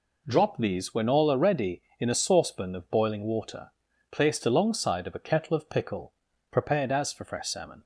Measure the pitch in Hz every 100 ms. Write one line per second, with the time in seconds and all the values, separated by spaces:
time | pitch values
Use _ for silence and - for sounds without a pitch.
0 | _ _ - 127 208 - 107 92 - 117
1 | 110 147 151 131 185 165 95 87 _ _
2 | 120 120 - 180 147 - 92 92 - 110
3 | 110 104 104 110 - 107 95 _ _ _
4 | _ - 147 143 123 135 220 214 - 90
5 | 90 - - 156 - 160 - 127 - 85
6 | - _ _ _ _ 127 - 147 127 139
7 | 143 - - 92 - 95 76 -